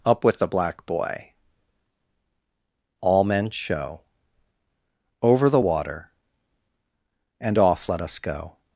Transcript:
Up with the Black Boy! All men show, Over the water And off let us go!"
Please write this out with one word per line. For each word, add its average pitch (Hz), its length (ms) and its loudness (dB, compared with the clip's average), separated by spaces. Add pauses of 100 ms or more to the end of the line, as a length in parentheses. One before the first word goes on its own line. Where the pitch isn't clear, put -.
Up - 200 0
with 117 160 2
the 90 80 0
Black 87 400 -4
Boy! - 460 -8 (1700)
All 95 220 4
men 101 280 -2
show, 78 500 -8 (1200)
Over 127 260 4
the 139 120 4
water 80 540 -2 (1300)
And 107 180 0
off 92 320 4
let 87 140 -4
us - 160 -8
go!" 78 380 -10 (180)